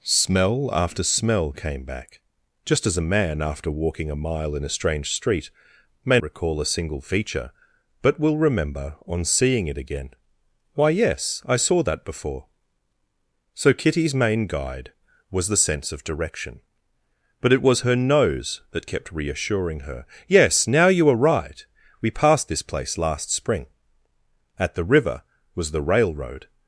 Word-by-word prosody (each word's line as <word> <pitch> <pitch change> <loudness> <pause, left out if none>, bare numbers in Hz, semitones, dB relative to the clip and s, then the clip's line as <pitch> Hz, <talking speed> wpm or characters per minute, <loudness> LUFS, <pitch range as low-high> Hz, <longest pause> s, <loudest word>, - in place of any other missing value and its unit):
Smell 115 +8 +2
after 90 +2 -1
smell 100 -2 +1
came 70 -2 -8
back, 65 0 -14 0.4
just - - +1
as 90 - 0
a 85 -2 -2
man 95 -6 0
after 75 +2 -5
walking 80 +1 -4
a 75 - -6
mile 75 0 -5
in 75 - -6
a 70 - -6
strange 75 -1 -2
street - - -2 0.5
may - - +4
recall 80 0 -5
a 75 - -4
single 75 -4 -3
feature, 105 +3 -4 0.5
but - - +2
will 155 0 +1
remember, 75 - -1
on 85 -1 -5
seeing 125 - +3
it 70 - -7
again, 70 0 -9 0.6
"Why, 150 +1 +3
yes, 190 +10 0
I 125 - +1
saw 170 +8 +4
that - - -4
before." 65 - -9 1.1
So - - +4
Kitty's 160 -2 +1
main 110 -4 +1
guide 65 -7 -8 0.4
was 95 0 -1
the 105 -2 +5
sense 75 -2 -4
of - - -11
direction, - - -7 0.8
but 125 - +4
it 130 - +6
was 125 -1 +4
her 125 0 +2
nose 125 - +1
that - - -7
kept - - -8
reassuring 80 +2 -4
her, 70 -4 -13 0.2
"Yes, - - +7
now 160 +10 +6
you 170 -5 +6
are 125 +5 +3
right 425 - -1 0.3
we 115 - -1
passed 150 +3 +3
this - - -3
place - - -6
last 80 -3 -3
spring." - - -2 0.9
At - - -3
the - - -2
river - - +2 0.3
was 85 -4 -5
the 80 - -2
railroad. 75 +1 -1
85 Hz, 155 wpm, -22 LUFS, 75-125 Hz, 1.1 s, Yes